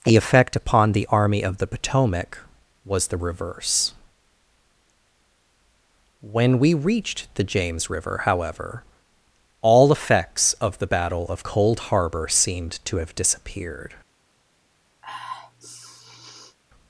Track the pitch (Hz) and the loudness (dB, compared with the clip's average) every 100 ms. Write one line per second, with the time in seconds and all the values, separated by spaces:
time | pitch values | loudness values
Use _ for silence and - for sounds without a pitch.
0 | 120 113 - 127 127 - - 117 107 101 | 6 4 6 4 4 -2 2 2 4 0
1 | - 110 104 101 95 98 95 - - 131 | 0 2 2 0 -2 -4 -6 -6 -2 0
2 | 127 87 - - - _ _ _ 92 95 | 0 -2 -6 -14 -20 _ _ _ -6 -4
3 | - 90 87 87 87 - - - - - | -2 -4 -6 -6 -10 -8 -4 -2 -2 -8
4 | _ _ _ _ _ _ _ _ _ _ | _ _ _ _ _ _ _ _ _ _
5 | _ _ _ _ _ _ _ _ _ _ | _ _ _ _ _ _ _ _ _ _
6 | _ _ 107 113 123 127 147 165 156 233 | _ _ -6 0 2 4 4 2 0 -2
7 | - - - - 98 101 87 80 - 82 | -4 -12 -10 -6 -2 -2 -2 -4 -6 -6
8 | 90 95 - 90 80 - - 123 - _ | -6 -4 -2 -2 -4 -8 -12 -12 -18 _
9 | _ _ _ _ _ _ 110 120 143 151 | _ _ _ _ _ _ 6 8 8 4
10 | - 104 - - - - 110 - - 90 | 2 0 0 -2 -2 0 -4 -4 -4 -2
11 | 87 87 85 87 - 107 104 117 - 104 | -2 -4 -6 -8 -4 2 2 2 0 0
12 | 85 82 78 - - 90 82 - - 92 | 0 -4 -2 0 0 -4 -8 -10 -6 -6
13 | 80 - 92 - - 101 87 65 - - | -6 -4 -4 -4 -8 -12 -12 -12 -16 -20
14 | _ _ _ _ _ _ _ _ _ _ | _ _ _ _ _ _ _ _ _ _
15 | - - - - - _ - - - - | -18 -16 -14 -16 -18 _ -20 -20 -20 -20
16 | - - - - - _ _ _ | -20 -20 -20 -20 -20 _ _ _